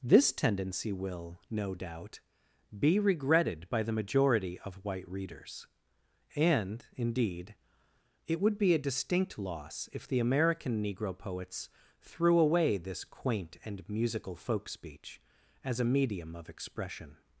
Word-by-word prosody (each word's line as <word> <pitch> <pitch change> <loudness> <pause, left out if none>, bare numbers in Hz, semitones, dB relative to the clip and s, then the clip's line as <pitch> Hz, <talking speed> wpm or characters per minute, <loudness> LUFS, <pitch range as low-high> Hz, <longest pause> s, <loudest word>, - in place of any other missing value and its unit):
This 235 - +9
tendency 95 -4 0
will, 90 -3 -6
no 105 -4 -3
doubt, 85 -2 -10 0.6
be 150 - +5
regretted 160 - +3
by 115 -2 +1
the 115 - -3
majority 110 -3 +2
of 95 -1 -10
white 95 -3 -5
readers; 95 -1 -9 0.7
and, 125 - +2
indeed, 115 -6 -1 0.7
it 165 +1 -1
would 210 0 +4
be 195 -4 +5
a 160 - +4
distinct 145 +7 0
loss 85 -7 -6
if - - -8
the 130 - +1
American 130 -2 +2
Negro 100 -2 -3
poets 90 -1 -7 0.3
threw 170 0 +4
away 160 - +5
this 90 -1 -6
quaint 100 -10 -4
and 100 -3 -8
musical 110 -3 -2
folk 80 - -3
speech - - -11 0.4
as 125 -2 -2
a 125 - +2
medium 110 -11 +1
of 85 -1 -12
expression. 75 -2 -8
110 Hz, 135 wpm, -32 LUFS, 95-140 Hz, 0.7 s, This